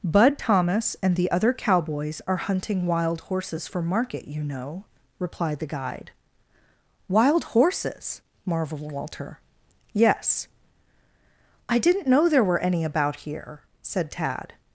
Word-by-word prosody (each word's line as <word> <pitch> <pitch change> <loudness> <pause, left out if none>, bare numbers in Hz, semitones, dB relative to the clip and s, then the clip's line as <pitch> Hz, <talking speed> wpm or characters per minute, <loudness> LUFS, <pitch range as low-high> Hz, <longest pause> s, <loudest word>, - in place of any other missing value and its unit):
"Bud 210 - +5
Thomas 195 0 +2
and 185 -2 +3
the 180 0 +1
other 215 +8 +3
cowboys 155 - 0
are 185 0 0
hunting 185 0 -2
wild 165 -1 0
horses 185 -4 -4
for 180 - -4
market, 225 +9 -2
you 150 +1 -6
know?" 145 +6 -7 0.3
replied 170 -4 -3
the 160 - -5
guide. 140 -3 -7 1.0
"Wild 255 - +4
horses?" 270 +11 +1 0.2
marveled 155 -3 -3
Walter. 140 +2 -9 0.5
"Yes." 225 +2 +4 1.2
"I 240 0 +3
didn't 355 +1 +2
know 280 +6 +6
there 280 -7 +5
were 180 -3 +2
any 175 -2 0
about 145 -2 0
here," 150 0 -10 0.2
said - - -2
Tad. - - -5
180 Hz, 130 wpm, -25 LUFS, 155-220 Hz, 1.2 s, know